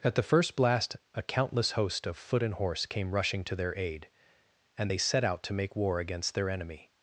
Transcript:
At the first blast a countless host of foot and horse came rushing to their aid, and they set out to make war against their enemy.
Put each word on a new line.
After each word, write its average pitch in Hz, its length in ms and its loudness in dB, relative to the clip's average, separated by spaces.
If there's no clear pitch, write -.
At 123 120 4
the 120 80 4
first 170 320 4
blast 120 400 2
a 113 80 -4
countless 123 500 0
host 101 360 0
of 90 100 -4
foot - 240 0
and 110 140 0
horse 90 320 -2
came 95 260 -2
rushing 98 300 0
to - 120 -4
their 90 220 -2
aid, 82 300 -6
and 104 160 0
they 95 80 0
set 123 280 2
out 90 200 0
to - 80 -4
make 98 220 0
war 98 240 2
against 87 360 -4
their 98 140 2
enemy. 85 420 -6